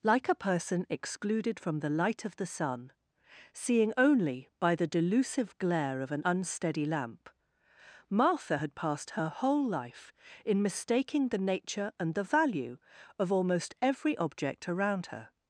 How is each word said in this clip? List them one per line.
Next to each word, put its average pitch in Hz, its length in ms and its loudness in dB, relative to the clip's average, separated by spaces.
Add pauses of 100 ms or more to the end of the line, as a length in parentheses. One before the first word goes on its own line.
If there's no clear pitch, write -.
Like 220 240 4
a 370 80 4
person 180 540 -2
excluded 220 680 -4
from 156 220 -4
the 147 100 -2
light 175 340 0
of 208 120 -8
the 190 100 -6
sun, 127 460 -6 (600)
seeing 226 460 2
only 202 500 4 (100)
by 175 160 4
the 170 120 2
delusive 185 720 0
glare 151 420 0
of 131 100 -6
an 147 120 -2
unsteady 175 640 0
lamp, 135 440 -4 (760)
Martha 240 500 2
had 147 200 -4
passed 151 360 -4
her 160 180 -2
whole 277 340 0
life 139 480 -6 (320)
in 202 180 2
mistaking 247 680 0
the 214 80 -2
nature 190 600 -2
and 165 160 -2
the 196 100 -2
value 185 540 0 (400)
of 185 140 0
almost 180 500 2
every 254 360 0
object - 500 -4
around 190 400 -2
her. 110 220 -12 (200)